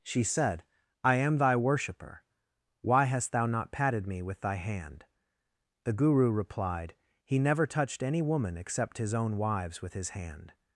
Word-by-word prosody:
She 125 - 0
said,' 100 - +1 0.4
I 130 0 +7
am 145 +4 +3
thy 130 -3 +5
worshipper; 130 +4 -1 0.6
why 130 +5 +5
hast 130 -2 -1
thou 115 -1 +2
not 115 -1 -2
patted 130 -8 0
me 90 -2 -6
with 95 +1 -8
thy 100 -1 -2
hand?' 90 -7 -8 0.8
The 115 - -1
Guru 135 -1 +5
replied 90 -5 -4 0.3
he 135 - 0
never 150 +4 +3
touched 140 -2 -2
any 150 +6 0
woman 135 - -1
except 115 +7 -4
his 110 -2 -3
own 115 -2 -1
wives 95 -6 -2
with 90 +1 -11
his 95 -3 -5
hand. 85 -7 -12
115 Hz, 165 wpm, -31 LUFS, 95-135 Hz, 0.8 s, I